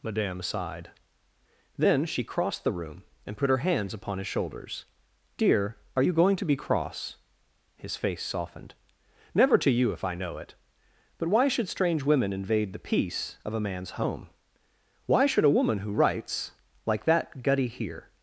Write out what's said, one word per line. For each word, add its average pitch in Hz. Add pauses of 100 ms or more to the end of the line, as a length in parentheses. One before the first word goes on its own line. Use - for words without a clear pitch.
Madame 98
sighed. 87 (880)
Then 151
she 131
crossed -
the 127
room, 85 (220)
and 107
put 139
her 131
hands 123
upon 101
his 95
shoulders. 76 (520)
"Dear, 110 (180)
are 127
you 175
going 180
to 185
be 147
cross?" - (580)
His -
face 92
softened. - (580)
"Never 240
to 156
you, 120
if 85
I 87
know 87
it, - (600)
but 165
why 240
should 226
strange 170
women 135
invade 98
the 101
peace -
of 110
a 110
man's 92
home? 82 (760)
Why 202
should 247
a 151
woman 139
who 101
writes 110 (340)
like 110
that 160
gutty 135
here?" 104 (140)